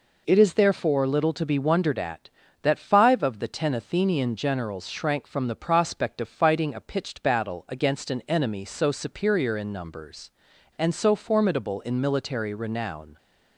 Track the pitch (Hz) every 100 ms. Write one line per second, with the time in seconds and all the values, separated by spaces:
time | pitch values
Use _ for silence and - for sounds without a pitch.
0 | _ _ - 190 208 - 202 - 165 139
1 | 135 147 160 - 151 143 143 170 165 110
2 | 85 80 - _ _ _ 143 151 - 202
3 | 233 254 143 107 117 - 156 123 - 175
4 | 190 160 123 110 143 135 113 95 - -
5 | 156 143 - 143 123 113 - 165 165 -
6 | 123 - 113 _ 160 160 156 110 - 202
7 | - - 143 120 98 87 - 127 143 139
8 | - 123 - 165 127 101 98 - 147 135
9 | 143 - 208 202 127 107 104 101 82 80
10 | 76 - - _ _ _ _ - 165 -
11 | 214 214 - 214 208 139 104 98 120 127
12 | 139 139 - 127 107 104 113 113 110 78
13 | 78 76 _ _ _